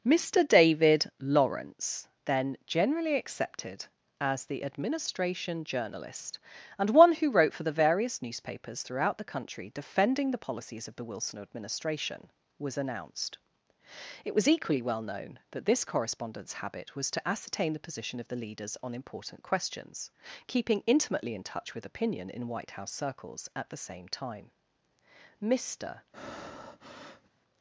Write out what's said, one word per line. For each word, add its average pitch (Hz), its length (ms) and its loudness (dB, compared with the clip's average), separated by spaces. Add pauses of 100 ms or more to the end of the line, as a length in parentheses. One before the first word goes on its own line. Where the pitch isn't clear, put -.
Mister 339 400 4
David 160 760 8
Lawrence, 135 880 0 (180)
then 135 400 0
generally 294 500 2
accepted - 720 -6 (340)
as 135 260 0
the - 180 -4
Administration 180 1000 -4
journalist, 104 760 -6 (400)
and 202 100 2
one 330 240 12
who 302 160 2
wrote 185 240 6
for - 80 -10
the 156 100 0
various 160 480 4
newspapers 117 640 -8
throughout 139 400 -2
the 208 60 -8
country - 500 -8
defending 262 560 2
the 247 80 -2
policies 117 480 -8
of 117 80 -14
the 123 100 -8
Wilson 107 360 -8
Administration, - 880 -6 (320)
was 143 180 -2
announced. 117 600 -6 (840)
It 208 120 0
was 196 100 4
equally 170 360 2
well 113 200 -2
known 101 380 -8 (100)
that - 140 -8
this - 200 2
correspondent's 117 680 -4
habit - 400 -10
was 139 160 -4
to - 180 -4
ascertain 185 440 -2
the 156 80 -4
position 120 400 -8
of 117 80 -10
the 123 80 -4
leaders 107 480 -6
on 120 100 -6
important - 480 -12
questions, - 680 -4 (340)
keeping 226 400 0
intimately 220 480 2
in 95 80 -8
touch - 320 -8
with 113 120 -8
opinion 98 440 -4
in 120 160 -6
White 117 260 -8
House 98 200 -10
circles - 640 -8
at - 140 -6
the 147 60 -10
same 90 300 -12
time. 107 440 -10 (880)
Mister. - 640 -2 (1600)